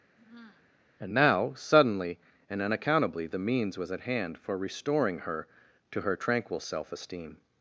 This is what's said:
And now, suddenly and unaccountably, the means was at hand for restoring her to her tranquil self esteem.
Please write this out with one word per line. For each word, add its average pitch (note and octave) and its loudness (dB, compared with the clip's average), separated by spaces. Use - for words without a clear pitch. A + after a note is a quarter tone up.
And G2 -6
now, B2+ 4
suddenly G#2 4
and G2+ -2
unaccountably, G#2 0
the F#2 -6
means G#2+ -2
was F2 -6
at F#2 -6
hand G#2 -4
for G2 -4
restoring G2 -2
her D#2+ -6
to G2+ -4
her F#2 0
tranquil A#2 -2
self - -6
esteem. D#2+ -10